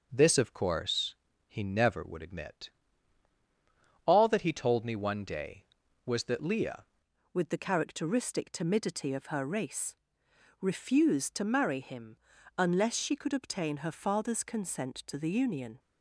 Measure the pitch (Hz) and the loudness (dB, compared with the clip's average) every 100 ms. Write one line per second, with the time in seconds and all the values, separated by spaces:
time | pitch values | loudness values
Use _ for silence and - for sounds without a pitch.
0 | _ 123 160 - 117 - 95 82 - - | _ 4 6 6 0 0 0 0 -2 -4
1 | - - _ _ _ 113 98 101 117 85 | -6 -10 _ _ _ -8 -4 2 2 2
2 | 90 80 82 87 73 _ - _ _ _ | -10 -12 -10 -10 -12 _ -18 _ _ _
3 | _ _ _ _ _ _ _ _ _ _ | _ _ _ _ _ _ _ _ _ _
4 | - 190 220 214 165 143 123 120 117 110 | 6 6 8 4 2 2 2 2 0 -2
5 | 101 104 98 78 73 - _ _ _ _ | -2 -2 -4 -6 -6 -12 _ _ _ _
6 | - 117 - 120 156 220 85 - _ _ | -2 -2 0 -4 -2 -2 -2 -6 _ _
7 | _ _ _ 185 170 170 - 180 156 - | _ _ _ -4 -2 -4 0 0 0 -4
8 | 160 240 - - - - 170 214 196 - | 0 0 0 -4 -6 -4 0 0 -2 -4
9 | 143 135 - 151 135 214 170 - - - | -4 -4 -4 -4 -2 -4 -4 -6 -8 -10
10 | _ _ _ _ _ _ 190 - - 269 | _ _ _ _ _ _ -4 -4 2 4
11 | 320 147 - - 202 262 233 135 - 127 | 6 4 -2 -4 0 2 2 -2 -6 -12
12 | 113 110 _ - - - 180 175 233 - | -12 -20 _ -20 -10 0 4 4 2 0
13 | - 294 277 277 - - 160 147 165 - | -4 -2 0 -2 -2 -4 -2 -2 -6 -4
14 | - 208 220 226 - 220 185 - 131 - | 0 0 0 -4 -4 -6 -6 -6 -6 -8
15 | - 143 160 214 262 147 120 117 _ _ | -10 -4 -2 0 0 -2 -6 -12 _ _